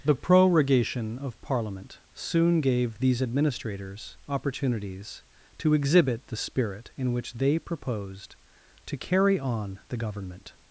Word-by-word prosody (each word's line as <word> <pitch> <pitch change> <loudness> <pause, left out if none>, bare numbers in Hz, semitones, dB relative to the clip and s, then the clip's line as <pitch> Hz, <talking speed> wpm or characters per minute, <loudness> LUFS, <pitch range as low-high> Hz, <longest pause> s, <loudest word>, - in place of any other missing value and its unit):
The 150 +1 +4
prorogation 135 -9 +4
of 135 -4 -8
Parliament 105 -7 -5 0.2
soon 170 0 +2
gave 125 -5 +1
these 130 0 +2
administrators 115 -7 -3
opportunities 120 -8 -4 0.4
to 155 -1 +3
exhibit 140 -4 +3
the 115 - -6
spirit 110 -2 -3
in 130 -2 -1
which 120 -1 -4
they 135 +6 +2
proposed 105 - -7 0.5
to - - -5
carry 195 +2 +3
on 110 -7 -4
the 125 - -4
government. 105 -5 -8
125 Hz, 125 wpm, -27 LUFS, 110-145 Hz, 0.5 s, The